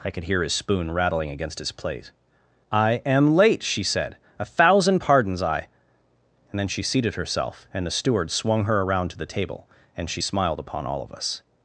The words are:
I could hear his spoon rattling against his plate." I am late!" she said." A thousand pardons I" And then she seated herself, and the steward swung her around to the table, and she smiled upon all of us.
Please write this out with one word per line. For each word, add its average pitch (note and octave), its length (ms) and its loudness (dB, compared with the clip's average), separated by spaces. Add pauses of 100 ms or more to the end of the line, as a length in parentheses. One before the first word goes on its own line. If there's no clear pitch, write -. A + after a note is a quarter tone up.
I G2 80 -4
could E2+ 140 -8
hear F2+ 180 2
his D2 100 -2
spoon F2 380 0
rattling E2+ 380 0
against D2 300 -8
his D2+ 120 -8
plate." - 400 -8 (600)
I A2 340 2
am C#3+ 300 4
late!" G3+ 280 4
she - 200 -4
said." - 340 -4 (220)
A G#2 60 -6
thousand F3+ 540 4
pardons G2+ 460 2
I" D#2 240 -2 (840)
And G2+ 80 -6
then G2 100 -2
she - 140 -4
seated A2+ 320 0
herself, - 580 -6
and F#2 100 -2
the E2+ 80 -4
steward G2+ 380 0
swung A2 360 0
her G#2 160 2
around F#2 280 0
to - 80 -12
the D#2+ 80 -6
table, - 420 -8 (280)
and F2 120 -6
she E2+ 140 -6
smiled F2+ 400 -2
upon D2 260 -8
all C2+ 160 -4
of - 120 -12
us. - 280 -8 (240)